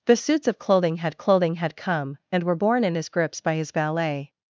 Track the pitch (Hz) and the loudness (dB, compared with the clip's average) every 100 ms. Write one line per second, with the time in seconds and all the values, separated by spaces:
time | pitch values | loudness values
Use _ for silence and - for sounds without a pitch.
0 | - 233 - 302 240 - - 190 175 165 | 4 2 2 0 0 -4 2 2 2 -2
1 | 165 - - 190 170 170 165 - - 165 | -6 -4 2 2 2 -2 -4 -6 -4 -4
2 | 139 135 _ 180 175 170 208 247 202 165 | -4 -10 _ -2 0 0 2 2 0 -2
3 | 156 180 160 - 170 160 151 165 151 160 | -2 -2 -2 -2 -2 -2 -2 -2 -2 -2
4 | 160 143 143 _ | -2 -4 -8 _